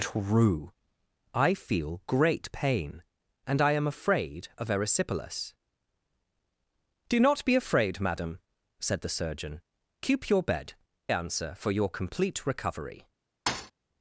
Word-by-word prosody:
"True. 105 -7 +2 0.6
I - - +5
feel 85 +2 -3
great 155 +5 +3
pain, 95 - -2 0.4
and 140 +2 +2
I 145 0 +6
am 150 0 +1
afraid 145 - -1
of 115 - -6
erysipelas." 105 - 0 1.5
"Do 240 - +3
not 285 +4 +5
be 255 - +5
afraid, 110 - +2
madam," 85 -3 -3 0.4
said - - -1
the - - -3
surgeon, 75 -1 -5 0.4
"keep 270 0 +1
your 195 -3 +4
bed, 80 - -3 0.3
answer 85 -1 -2
for 105 - -2
your 100 0 +1
complete 175 - -3
recovery." - - -5
105 Hz, 115 wpm, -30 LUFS, -, 1.5 s, I